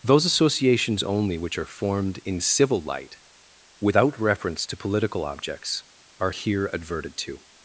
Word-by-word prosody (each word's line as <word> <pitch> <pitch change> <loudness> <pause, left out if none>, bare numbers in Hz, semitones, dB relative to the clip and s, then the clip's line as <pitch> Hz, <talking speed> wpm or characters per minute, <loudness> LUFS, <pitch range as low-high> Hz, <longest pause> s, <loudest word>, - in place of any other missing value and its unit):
Those 140 +7 +6
associations 130 - +4
only 100 -3 -1
which 85 +1 -4
are - - -4
formed 100 -2 -3
in 95 -2 -4
civil 85 - +4
light, - - -9 0.6
without 105 +7 +4
reference 105 -6 0
to - - -7
political 105 +2 -2
objects, 70 -1 -5 0.4
are 95 0 +1
here 100 +2 -2
adverted 85 0 -7
to. - - -7
100 Hz, 140 wpm, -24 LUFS, 95-110 Hz, 0.6 s, Those